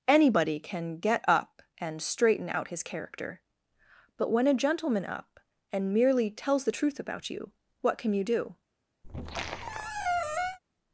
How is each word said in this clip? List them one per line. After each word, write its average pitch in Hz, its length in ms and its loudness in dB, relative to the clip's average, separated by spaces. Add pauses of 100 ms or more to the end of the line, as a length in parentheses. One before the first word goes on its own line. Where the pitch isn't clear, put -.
Anybody 202 520 6
can 170 380 -6
get 214 300 0
up - 340 2 (160)
and 160 240 -6
straighten 214 480 2
out 165 200 -4
his 175 140 -8
character. - 580 -8 (760)
But - 140 0
when 233 160 4
a 285 60 6
gentleman 277 520 0
up - 340 -10 (320)
and 196 220 -2
merely 240 360 4
tells 277 340 -2
the 226 80 0
truth 294 300 -2
about - 300 -8
you, - 220 -10 (300)
what - 160 2
can 214 160 0
you 196 100 0
do? 220 320 -2 (2500)